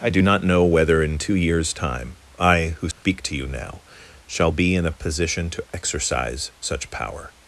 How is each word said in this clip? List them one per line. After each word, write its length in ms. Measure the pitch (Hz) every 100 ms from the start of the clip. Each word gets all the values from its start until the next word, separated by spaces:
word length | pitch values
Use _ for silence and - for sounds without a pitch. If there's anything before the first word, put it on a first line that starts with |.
I 60 | -
do 140 | 90
not 220 | 95 101
know 200 | 95 90
whether 380 | 87 82 80 80
in 160 | 78 78
two 180 | - 98
years' 380 | 82 85 78
time, 420 | - 73 62 62 - - -
I 380 | 90 87 80 80
who 100 | 87
speak 340 | - - 90
to 120 | - 71
you 100 | 65
now, 360 | 64 - - - - - - -
shall 240 | - 85
be 280 | 80 90 90
in 100 | 85
a 60 |
position 580 | 78 87 80 82 - 82
to 140 | - -
exercise 800 | 87 - 101 - 64 60 64 - _
such 300 | - 78 -
power. 420 | - 53 - - _